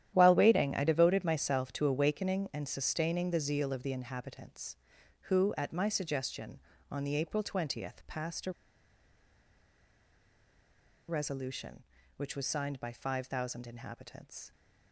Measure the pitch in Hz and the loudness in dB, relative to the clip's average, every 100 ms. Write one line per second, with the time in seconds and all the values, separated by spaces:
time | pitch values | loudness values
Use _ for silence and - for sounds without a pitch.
0 | _ 180 180 180 208 196 143 - 147 156 | _ 8 8 10 8 6 2 2 2 6
1 | 170 190 175 160 - 135 131 - 147 131 | 6 6 0 -2 2 0 0 0 0 4
2 | 143 147 185 190 196 147 143 - - - | 2 2 -2 -2 -2 -6 -6 -4 -4 -2
3 | 160 175 180 170 143 147 139 135 135 127 | 0 0 0 0 0 0 0 -2 -2 -4
4 | 120 127 127 - - - - - _ - | -6 -8 -8 -12 -16 -14 -14 -14 _ -20
5 | - _ - 185 196 - 143 170 208 - | -20 _ 0 2 2 0 -4 -2 -2 -2
6 | 170 139 - - 117 - - - _ 139 | -2 -2 -4 -8 -10 -12 -20 -20 _ -4
7 | 143 147 160 214 208 190 156 117 92 - | -2 0 0 -2 -2 -2 -2 -4 -8 -10
8 | - 160 160 - 185 - _ _ _ _ | -12 -8 -6 -6 -8 -8 _ _ _ _
9 | _ _ _ _ _ _ _ _ _ _ | _ _ _ _ _ _ _ _ _ _
10 | _ _ _ _ _ _ _ _ _ _ | _ _ _ _ _ _ _ _ _ _
11 | - 160 147 139 131 - - - - _ | -4 -4 -2 -4 -6 -8 -12 -14 -20 _
12 | _ - 139 139 131 151 143 135 120 117 | _ -8 -6 -4 -4 -2 -4 -4 -8 -6
13 | 135 131 127 131 123 127 120 117 117 117 | -4 -4 -4 -4 -4 -6 -10 -10 -10 -12
14 | - - - - - _ _ _ _ | -14 -16 -16 -16 -18 _ _ _ _